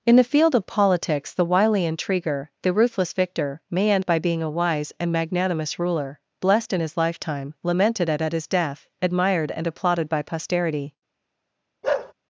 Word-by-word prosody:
In 235 0 +7
the 250 - +9
field 295 +5 +4
of 220 -6 +2
politics 180 -8 +1
the 180 - +1
wily 190 +2 +3
intriguer, 160 -3 -2
the 185 - +2
ruthless 210 -4 +2
victor, 165 -6 -2
may 195 +4 +2
end 190 -2 +2
by 170 -2 +3
being 165 0 -1
a 160 - -2
wise 160 -2 -1
and 175 0 -1
magnanimous 165 -1 -1
ruler, 160 -5 -2 0.2
blessed 200 +3 +2
in 180 - +1
his 160 -1 -4
lifetime, 155 -4 -2
lamented 180 +2 +2
at 155 0 0
at 160 0 -1
his 165 -1 -3
death, 160 -6 -1
admired 180 -2 +1
and 165 +1 -4
applauded 170 -1 0
by 155 -2 -1
posterity. 160 -3 -3
170 Hz, 165 wpm, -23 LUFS, 160-185 Hz, 0.2 s, the